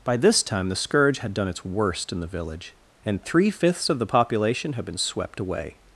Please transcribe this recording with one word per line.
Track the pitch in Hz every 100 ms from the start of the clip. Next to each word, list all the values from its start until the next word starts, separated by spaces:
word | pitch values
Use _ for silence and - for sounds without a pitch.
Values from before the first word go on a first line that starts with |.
By | - 123
this | 180 220
time | - 101 92
the |
scourge | 92 - 147 143 135
had | 113
done | 101 95
its | 87
worst | 95 95 104 85 -
in | 90
the | 82
village, | 90 80 80 - - _ _
and | 107 98
three | - 165 208
fifths | - 170 185 -
of | 143
the | 110
population | 127 120 113 107 117 156
had | 117
been | 95 87
swept | - - 90 -
away. | 95 85 80 - -